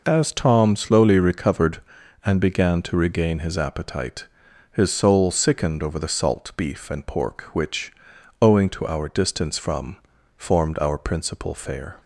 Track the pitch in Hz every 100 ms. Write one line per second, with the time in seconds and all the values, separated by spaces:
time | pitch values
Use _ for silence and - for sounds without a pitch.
0 | - 160 151 - 135 117 107 101 - 110
1 | 110 95 90 - 107 92 82 - _ -
2 | - _ - 95 95 - 90 87 - 90
3 | 85 85 82 80 80 87 71 - - 73
4 | 64 - - _ _ _ _ - 95 -
5 | 104 98 92 - - 139 85 78 78 80
6 | 78 - 78 58 - - 78 - - 73
7 | - - 58 - - 90 73 - - _
8 | - - - _ 110 104 95 - - 80
9 | 76 - 92 - 80 - - 73 65 -
10 | _ _ _ _ - 87 80 - 73 73
11 | - 82 - - - - - 67 69 -